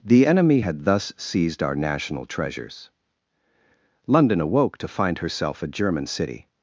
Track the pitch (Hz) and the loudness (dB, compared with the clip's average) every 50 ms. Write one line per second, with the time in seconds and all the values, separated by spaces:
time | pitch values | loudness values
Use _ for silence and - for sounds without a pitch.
0 | - 110 120 123 135 147 170 190 175 160 143 131 107 90 78 73 71 98 98 101 | 4 6 6 6 8 6 4 4 4 4 4 2 2 -2 -4 -2 0 0 0 0
1 | - - - - - - - 98 85 82 78 - 82 71 71 71 76 76 73 73 | -2 -8 -12 -14 -12 -4 0 0 0 0 -2 -4 -4 -2 -2 -2 -2 -2 -4 -4
2 | - - 78 67 60 - - - 80 69 64 - 58 57 - - - - _ _ | -6 -8 -8 -10 -8 -8 -6 -6 -6 -6 -6 -10 -12 -14 -16 -20 -20 -20 _ _
3 | _ _ _ _ _ _ _ _ _ _ _ _ _ _ _ _ _ _ _ _ | _ _ _ _ _ _ _ _ _ _ _ _ _ _ _ _ _ _ _ _
4 | _ - 127 165 151 117 104 85 78 78 101 139 139 101 - _ - - - - | _ 2 4 4 4 4 4 2 0 0 0 0 0 0 -4 _ -12 -10 -2 -2
5 | 98 90 82 - 87 80 - - 87 76 71 - - 76 71 - 101 98 85 73 | 0 0 0 -2 -6 -8 -4 -4 -4 -4 -4 -6 -10 -8 -4 -4 -2 -2 -2 -2
6 | 69 - - - 85 62 60 58 - _ _ _ | -4 -6 -6 -6 -6 -6 -6 -14 -16 _ _ _